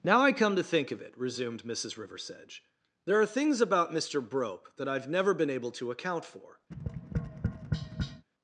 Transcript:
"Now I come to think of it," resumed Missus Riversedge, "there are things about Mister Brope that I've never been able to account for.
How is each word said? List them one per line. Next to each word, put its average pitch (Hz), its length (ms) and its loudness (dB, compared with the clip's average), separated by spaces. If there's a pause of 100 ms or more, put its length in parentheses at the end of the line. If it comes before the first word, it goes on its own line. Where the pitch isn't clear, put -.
"Now 208 180 6
I 277 100 8
come 214 240 2
to 175 80 2
think 156 260 2
of 107 100 -4
it," - 160 -14
resumed 120 480 -4
Missus 113 300 -6
Riversedge, 90 680 -14 (440)
"there 202 160 6
are 214 40 8
things 254 360 2
about 185 320 4
Mister 151 260 0
Brope 117 580 -4
that 135 100 -4
I've 135 200 -2
never 190 280 2
been 156 160 2
able 123 220 -4
to 123 180 -6
account 165 340 -4
for. - 340 -20 (1800)